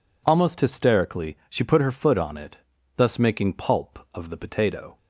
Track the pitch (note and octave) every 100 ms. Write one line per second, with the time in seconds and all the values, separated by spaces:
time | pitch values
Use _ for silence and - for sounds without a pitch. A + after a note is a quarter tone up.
0 | _ _ - E3 F3 - C3 - C3 G#2+
1 | E2+ F2+ D#2+ - _ - B2+ D#3 C#3 B2+
2 | D3+ G#2+ D#2 D2 D2 - _ _ _ -
3 | B2 - A#2 G#2+ G2 - - G#2 - -
4 | _ - E2 E2 - - G#2 E2 - -